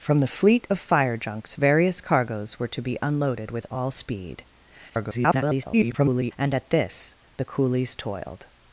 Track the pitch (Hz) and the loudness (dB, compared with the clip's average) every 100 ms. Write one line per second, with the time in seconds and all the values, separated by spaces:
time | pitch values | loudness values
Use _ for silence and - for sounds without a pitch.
0 | - 147 131 - 196 233 - 196 - 160 | 2 2 2 4 4 4 2 -6 2 2
1 | 131 117 113 107 - - 143 151 180 180 | 2 -2 -6 -8 -6 2 4 6 4 0
2 | - 143 120 110 104 - 120 - 123 123 | 2 2 2 -4 -6 -4 -6 -4 -6 -4
3 | 147 147 143 113 110 117 - 127 131 - | -2 0 0 -2 -6 -8 -6 -4 0 0
4 | - 107 87 62 - _ _ - - 117 | -2 -6 -8 -12 -18 _ _ -20 -6 -4
5 | 104 120 143 135 143 135 - 226 120 123 | -2 0 2 2 0 -2 0 2 2 2
6 | 139 127 123 - 139 135 - 165 92 - | 2 2 -2 -2 -2 -2 0 0 0 -4
7 | - _ _ - 131 - 131 127 127 - | -8 _ _ -8 -6 0 0 0 -2 -4
8 | 113 95 - 87 - _ _ | -6 -8 -10 -14 -18 _ _